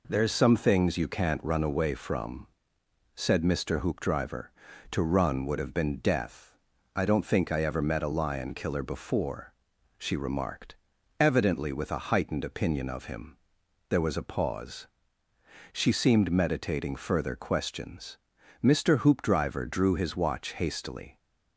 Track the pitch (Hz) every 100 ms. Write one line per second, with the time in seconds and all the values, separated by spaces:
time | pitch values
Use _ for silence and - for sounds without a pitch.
0 | - 104 110 - 120 113 120 95 90 85
1 | 78 - 87 73 73 80 78 73 78 65
2 | - 67 57 67 - _ _ _ _ _
3 | _ - - 92 85 85 - 78 85 76
4 | - 73 67 62 - _ - - - -
5 | 82 92 85 67 69 73 71 82 78 65
6 | 101 76 58 - - _ _ _ _ -
7 | 95 104 - 98 85 78 78 76 76 78
8 | 73 80 76 69 64 71 85 71 67 71
9 | - 120 73 - - _ _ _ _ _
10 | - 73 67 69 58 - - - _ _
11 | _ _ 151 127 98 85 76 67 76 69
12 | - 107 - 76 69 - 92 71 65 65
13 | - 57 69 _ _ _ _ _ _ 92
14 | 80 71 - - 76 53 62 - - _
15 | _ _ _ _ _ - - - - 110
16 | 135 113 90 90 82 73 - 76 69 67
17 | - 87 69 64 - 85 - - - 95
18 | - - _ _ - - 120 151 - 139
19 | 147 139 - 87 73 64 60 90 95 90
20 | 85 - 82 65 - - 82 - - 62
21 | - _ _ _ _